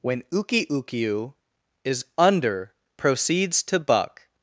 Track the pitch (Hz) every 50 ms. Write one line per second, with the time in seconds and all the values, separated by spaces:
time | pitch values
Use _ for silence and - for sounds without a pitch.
0 | - 127 127 120 - _ 165 202 208 - 240 226 - - 147 139 127 - - 117
1 | 113 110 104 104 110 131 - _ _ _ _ _ _ _ _ _ _ 135 131 120
2 | - _ _ - 170 196 202 180 131 113 98 92 92 - _ _ _ _ _ -
3 | - 143 131 - - - 165 180 190 180 165 - - - 190 175 151 - 120 104
4 | 87 - _ - _ _ _ _